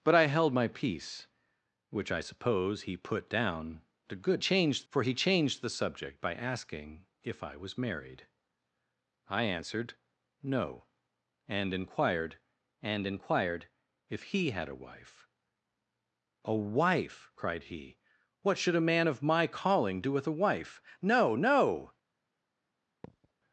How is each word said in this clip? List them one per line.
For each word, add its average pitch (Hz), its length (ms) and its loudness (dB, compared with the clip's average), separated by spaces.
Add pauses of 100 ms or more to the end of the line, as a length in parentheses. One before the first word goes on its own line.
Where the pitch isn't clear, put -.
But 160 120 6
I 165 120 8
held 147 260 4
my 123 140 4
peace, - 600 -6 (600)
which 101 220 -4
I 85 100 0
suppose 98 640 -2
he 92 140 -6
put - 320 -6
down 82 520 -2 (280)
to 107 60 -8
good 180 280 0
changed, 180 520 2
for 131 140 0
he 127 100 2
changed 165 480 2
the 120 80 -4
subject 76 500 -4
by 87 140 -4
asking 82 720 -8 (180)
if - 200 -8
I 71 120 -10
was 90 220 -10
married. 69 460 -6 (1040)
I 101 160 0
answered, 104 500 -4 (480)
No, 76 420 -4 (640)
and 98 260 -2
inquired 92 640 -2 (440)
and 104 240 -4
inquired 98 600 -2 (420)
if - 160 -8
he 185 280 -2
had 82 180 -6
a 64 120 -12
wife. - 460 -20 (1200)
"A 110 80 0
wife!" 113 840 0
cried 85 280 -4
he; 71 340 -14 (420)
"what 190 180 0
should 170 180 2
a 165 140 4
man 165 180 4
of 135 140 -2
my 160 240 4
calling 147 540 2
do 131 100 -2
with 139 160 0
a 156 120 -2
wife? 160 420 0 (220)
No, 185 340 4
no! 143 560 2 (1600)